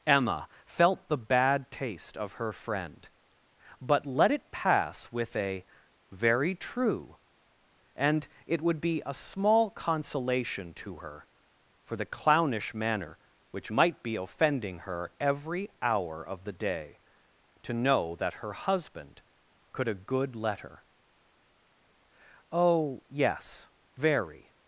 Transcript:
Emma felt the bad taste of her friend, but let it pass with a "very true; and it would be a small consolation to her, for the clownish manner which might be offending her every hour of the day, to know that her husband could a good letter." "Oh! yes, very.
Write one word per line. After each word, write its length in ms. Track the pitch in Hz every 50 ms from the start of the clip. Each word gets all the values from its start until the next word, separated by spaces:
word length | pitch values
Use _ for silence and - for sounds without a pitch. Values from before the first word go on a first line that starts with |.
| _
Emma 420 | 156 143 139 127 110 85 76 - - - - _
felt 440 | - - - 170 180 190 - - -
the 80 | 160
bad 520 | 131 113 - 131 123 127 135 139 139 131 _
taste 480 | - - 139 120 98 80 - - -
of 160 | - 107 98 -
her 180 | - 120 110
friend, 580 | 107 - - - 107 98 90 78 73 - - - _ _ _ _ _ _ _ _ _ _ - - - _
but 260 | 127 123 147 - -
let 260 | 143 127 135 170 214
it 200 | 285 277 _ _
pass 600 | - - - 196 147 110 82 78 - - - -
with 240 | - 120 117 - -
a 280 | 110 101 98 95 92 - _ - - _ _ _ _ _ _
"very 440 | 98 90 113 117 117 123 143 175 190
true; 640 | - - - - 240 254 226 143 90 71 62 80 _ _ _ _ _ _ _ _ _ _ _ _ _ _ _ _
and 320 | - 139 147 151 156 147 - - - -
it 140 | - 160 151 156
would 180 | 170 165 151
be 220 | 156 170 165 151 -
a 80 | 135 139
small 560 | - - - - 196 196 208 220 226 226 202
consolation 1040 | - - - - 160 156 147 - - 139 123 127 127 127 123 - - - 92 85 82
to 240 | - - 104 90
her, 300 | 76 87 76 73 78 - _ _ _ _ _ _ _ _ _ _ _ _
for 120 | - 117
the 120 | 101 107
clownish 680 | _ - - - 156 151 165 170 147 117 104 - - -
manner 460 | 107 110 113 110 104 85 78 82 _ _ _ _ _ _ _
which 200 | - 98 - -
might 360 | 107 127 160 175 - _ -
be 100 | 120 110
offending 680 | 98 92 - - - 156 151 147 127 104 95 90 82
her 340 | - 101 90 87 87 87 _ _
every 500 | 147 143 143 143 143 156 170 180 202 - _ _
hour 420 | - 120 113 101 90 82 78 80 78
of 200 | 78 95 90 92
the 80 | 104
day, 480 | 95 - 110 98 90 82 76 73 - _ _ _ _ _ _ _ _ _ _ _ _ _
to 100 | - -
know 420 | 120 117 120 135 139 107 85 82 85
that 200 | 85 95 90 -
her 180 | - - 107
husband 680 | 101 - - - 196 185 160 - _ 82 71 69 - - _ _ _ _ _ _ _ _ _ _
could 160 | - - 127 117
a 180 | 104 95 95
good 300 | - 131 131 135 135 120
letter." 480 | 110 107 110 101 - - - - - _ _ _ _ _ _ _ _ _ _ _ _ _ _ _ _ _ _ _ _ _ _ _ _ _ _ _ _ - - - - _ _
"Oh! 500 | - 175 175 175 170 165 156 143 131 - _ _
yes, 580 | - 143 139 113 80 - - - - - - _ _ _ _ _ _
very. 560 | 123 139 156 147 123 95 80 76 - - _ _ _ _